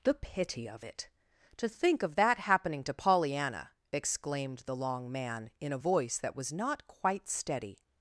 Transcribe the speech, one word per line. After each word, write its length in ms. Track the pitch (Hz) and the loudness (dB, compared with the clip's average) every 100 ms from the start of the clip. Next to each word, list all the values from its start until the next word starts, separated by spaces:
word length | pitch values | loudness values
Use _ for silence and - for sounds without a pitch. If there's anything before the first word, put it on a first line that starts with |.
"The 100 | - | 2
pity 520 | 285 - - 175 - 113 | 0 -4 -4 -4 -4 -8
of 180 | 113 | -10
it! 260 | 110 - - _ _ _ _ - | -14 -14 -16 _ _ _ _ -6
to 100 | 226 | -6
think 360 | - 349 311 | 2 4 4
of 120 | 180 | 2
that 240 | 151 220 240 | 4 4 4
happening 460 | - 190 180 147 | 4 4 4 -4
to 80 | 135 | -4
Pollyanna!" 760 | 135 196 185 151 139 143 95 - _ _ | 0 6 6 4 0 -2 -4 -12 _ _
exclaimed 680 | 143 - - 147 143 135 127 | -4 -2 -4 -2 -2 -4 -6
the 180 | - 131 | -6 -4
long 340 | 131 127 123 | -2 -2 -4
man, 400 | 131 127 113 110 _ | -4 -4 -6 -10 _
in 140 | 147 | -4
a 60 | 135 | -2
voice 420 | 156 185 120 - | 2 2 2 -4
that 180 | 117 135 | -4 -4
was 160 | 127 | -6
not 340 | 160 247 294 - | -4 -2 -4 -8
quite 420 | - 185 196 - | 0 0 0 -4
steady. 500 | - - 135 101 92 _ _ | -6 -4 -4 -6 -14 _ _